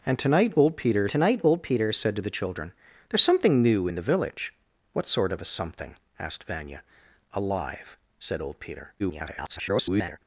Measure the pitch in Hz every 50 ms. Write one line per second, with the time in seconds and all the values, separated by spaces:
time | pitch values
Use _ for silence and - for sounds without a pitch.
0 | _ 139 131 - - 139 147 175 220 247 - 156 143 156 156 - - 120 104 101
1 | 101 101 - 143 160 196 254 - - 156 160 170 - - 131 113 110 107 107 -
2 | - 113 101 104 95 104 - - 101 92 90 - 78 87 - _ _ - - -
3 | _ _ - 214 - - 359 359 - 214 147 123 117 120 110 101 90 90 87 87
4 | 87 110 165 190 - - - - - - _ _ _ _ _ _ _ _ _ -
5 | - - - 123 98 90 90 85 85 - - - 85 82 78 - 71 65 67 _
6 | _ _ _ - - 78 - - - - 87 80 76 71 71 69 _ _ _ _
7 | _ _ _ _ _ _ - 98 101 98 98 92 78 67 73 - - - - _
8 | _ _ _ _ - - 95 76 76 71 73 _ - - 73 71 67 - _ _
9 | 101 92 78 76 76 71 - - 69 69 - - - - - - - 82 92 104
10 | 92 82 69 - _